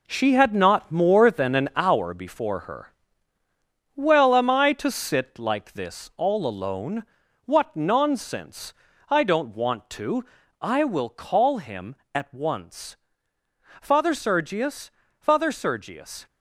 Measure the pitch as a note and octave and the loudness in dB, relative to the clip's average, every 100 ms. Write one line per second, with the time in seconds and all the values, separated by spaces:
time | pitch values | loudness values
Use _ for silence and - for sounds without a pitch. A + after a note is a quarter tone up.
0 | _ - C4+ C4 C4+ G#3 F#3+ G#3 - E3 | _ 0 2 4 4 6 6 4 0 2
1 | F3 G3+ A#3 - B2+ C3+ C#3 - F#3 C3+ | 6 8 6 4 0 0 0 0 2 2
2 | F2 F2+ F#2 - A2 F#2 - B1+ - _ | 0 -8 -12 -8 -4 -4 -8 -16 -16 _
3 | _ _ _ _ _ _ _ _ _ - | _ _ _ _ _ _ _ _ _ -4
4 | C#4+ D4+ C4 B3+ B3 C4 C#4+ - C#4+ - | 4 6 6 4 4 2 2 2 -4 -6
5 | - C#3 B2+ - A2+ G#2+ - - F2+ - | -2 -2 -4 -8 -4 -4 -6 -12 -10 -12
6 | - - F3+ G#3+ C#3 G2+ F#2+ F#2+ A#2+ A3 | -18 -4 -2 -2 -4 -4 -6 -6 -6 -8
7 | - _ _ _ - D4+ - D#3+ D#3 B3 | -10 _ _ _ 0 0 0 -4 0 0
8 | D4 C4 - A2 D2+ - - _ _ _ | 0 -2 -6 -10 -12 -18 -18 _ _ _
9 | _ D4 A#3 E3 B2+ G#2 A#2+ A#2 _ - | _ 0 2 0 -2 -4 -4 -4 _ -10
10 | G#2+ A#3+ A#3+ _ _ _ F3 C4 D4+ E3 | -6 -6 -8 _ _ _ -4 -2 -2 -2
11 | A#2 - - F#3 C4 C4 B2 F#2+ F#2+ C3+ | -6 -10 -2 0 2 0 -10 -12 -12 -16
12 | _ C#3+ C#3 B2 D#3 A#2 F2 - - - | _ -6 -6 -8 -6 -6 -10 -18 -18 -20
13 | _ _ _ _ _ _ _ - - C#4+ | _ _ _ _ _ _ _ -20 0 0
14 | D#4+ D4 A3 F3+ D3+ G3+ C#4 - - _ | 0 -4 -2 -2 -2 -6 -6 -8 -20 _
15 | _ _ - D4+ D#4+ - F3+ A2+ - D#2 | _ _ 0 2 0 -4 -6 -6 -10 -18
16 | D2+ - - _ | -16 -18 -18 _